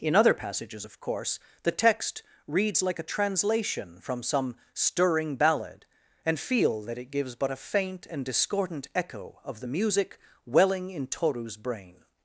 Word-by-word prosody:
In -, -, +1 dB
other -, -, +9 dB
passages, -, -, -6 dB
of -, -, -12 dB
course, -, -, -2 dB, 0.3 s
the -, -, +3 dB
text 230 Hz, -, +3 dB, 0.3 s
reads 205 Hz, +1 st, +3 dB
like 185 Hz, -2 st, -1 dB
a 165 Hz, -, -5 dB
translation 205 Hz, -, 0 dB
from 125 Hz, -3 st, -5 dB
some 130 Hz, -1 st, 0 dB, 0.2 s
stirring 160 Hz, -5 st, +2 dB
ballad, 155 Hz, +3 st, +2 dB, 0.4 s
and 160 Hz, -3 st, +1 dB
feel 230 Hz, -, +2 dB
that 120 Hz, +3 st, -7 dB
it 125 Hz, +1 st, -10 dB
gives 140 Hz, -3 st, -3 dB
but 135 Hz, +2 st, -1 dB
a 135 Hz, -, -3 dB
faint 185 Hz, +5 st, -2 dB
and 145 Hz, -5 st, -6 dB
discordant 150 Hz, -, 0 dB
echo 180 Hz, -1 st, -5 dB
of 135 Hz, -6 st, -9 dB
the 125 Hz, -, -7 dB
music 200 Hz, -, 0 dB, 0.3 s
welling 185 Hz, +7 st, +4 dB
in 140 Hz, -8 st, -6 dB
Toru's 120 Hz, -8 st, -2 dB
brain. 105 Hz, -6 st, -8 dB
155 Hz, 160 wpm, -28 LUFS, 125-190 Hz, 0.4 s, other